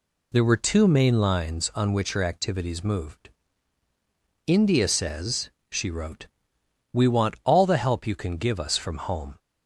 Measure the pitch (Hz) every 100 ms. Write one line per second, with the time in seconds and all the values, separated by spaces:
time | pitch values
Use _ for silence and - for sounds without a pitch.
0 | _ _ _ 120 117 117 - 208 208 139
1 | 131 117 101 92 80 82 - - 104 101
2 | 95 101 87 - - 95 85 85 101 101
3 | 76 - - _ _ _ _ _ _ _
4 | _ _ _ _ - 190 214 156 95 -
5 | 85 76 95 - - _ _ - 92 82
6 | 80 - - _ _ _ _ _ _ 120
7 | 127 120 110 - - 165 190 156 123 117
8 | 113 98 92 85 117 101 73 - - 78
9 | - 82 69 69 _ _